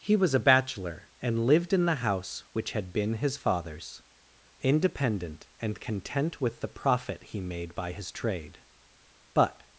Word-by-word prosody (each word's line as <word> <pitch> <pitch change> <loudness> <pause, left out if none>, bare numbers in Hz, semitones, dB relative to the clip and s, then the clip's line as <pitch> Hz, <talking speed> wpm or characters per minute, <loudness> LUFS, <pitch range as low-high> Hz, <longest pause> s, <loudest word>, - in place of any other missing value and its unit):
He 210 - +5
was 185 -8 +3
a 130 - +6
bachelor, 130 - +4
and 115 -2 0
lived 165 +8 +5
in 180 -2 +5
the 165 -5 +2
house 100 -5 -2
which 110 - -2
had 95 -5 -4
been 105 +1 0
his 135 +4 0
father's, 85 - -3 0.6
independent 130 - +1
and 110 -2 -3
content 140 - -3
with 120 -4 -2
the - - -4
profit - - 0
he 105 - -8
made 85 -2 -7
by 90 0 -4
his 95 0 -8
trade. 90 -10 -5 0.7
But - - +3
110 Hz, 160 wpm, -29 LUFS, 90-140 Hz, 0.7 s, a